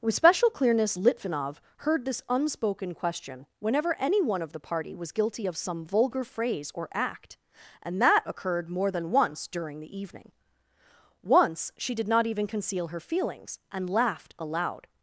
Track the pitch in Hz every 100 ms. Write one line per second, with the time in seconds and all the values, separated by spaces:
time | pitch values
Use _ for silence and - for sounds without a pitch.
0 | 226 - 330 370 480 - 254 226 214 180
1 | 202 - - 151 139 - _ _ 302 320
2 | 240 - - 254 294 - 214 196 185 165
3 | 175 170 - 127 143 _ 214 269 330 -
4 | 269 403 285 185 160 160 - 165 156 165
5 | 165 - 220 226 190 165 - 165 165 202
6 | 247 262 247 - 233 175 147 - 165 190
7 | 247 180 - - _ - - - - 185
8 | 254 403 - - 190 175 170 175 196 175
9 | 165 240 285 156 - 175 156 147 151 196
10 | 196 - - _ _ _ _ _ _ _
11 | _ _ 185 302 214 165 - _ - 220
12 | 208 226 226 208 208 214 - 185 170 165
13 | - 330 240 131 92 - _ 196 185 196
14 | 240 156 - - 156 160 165 98 - _